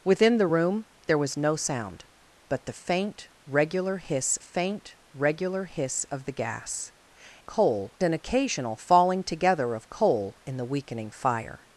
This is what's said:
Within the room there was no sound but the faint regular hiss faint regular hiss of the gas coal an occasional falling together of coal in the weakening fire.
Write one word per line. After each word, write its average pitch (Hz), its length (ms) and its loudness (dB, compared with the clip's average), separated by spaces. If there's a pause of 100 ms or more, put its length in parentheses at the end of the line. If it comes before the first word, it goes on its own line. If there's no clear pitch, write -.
Within 220 340 6
the 202 100 4
room 175 400 2 (220)
there 156 100 4
was 143 180 0
no 151 200 2
sound 110 500 -6 (420)
but - 180 -4
the - 80 -10
faint - 560 -4 (160)
regular 175 520 0
hiss 147 440 -2
faint - 560 -6 (160)
regular 175 520 -2
hiss 143 400 -6
of 135 200 -8
the 139 80 -8
gas 113 600 -6 (540)
coal 113 560 0
an 170 100 2
occasional 160 640 -2
falling 180 480 4
together 160 500 0
of 113 160 -10
coal 117 560 2
in 131 120 -8
the 123 100 -4
weakening 117 420 -6
fire. 117 540 -2 (120)